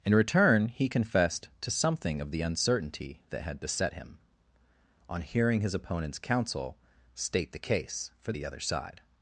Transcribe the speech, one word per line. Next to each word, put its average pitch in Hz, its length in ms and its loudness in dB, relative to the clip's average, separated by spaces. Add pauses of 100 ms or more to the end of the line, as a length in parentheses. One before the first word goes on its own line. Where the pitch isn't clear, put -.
In 104 120 6
return 113 540 6
he 131 200 -2
confessed 107 600 2 (120)
to - 100 -6
something 87 500 0
of 76 100 -4
the 80 100 -2
uncertainty 80 880 -2
that - 140 -6
had 76 160 -6
beset 78 340 -2
him, 80 260 -14 (920)
on 87 120 -4
hearing 117 380 2
his 101 140 0
opponent's 82 440 -4
counsel 113 600 -2 (360)
state - 380 -2
the - 60 -12
case - 520 -2 (100)
for - 120 -6
the 73 160 -4
other 78 140 -8
side. - 400 -4 (220)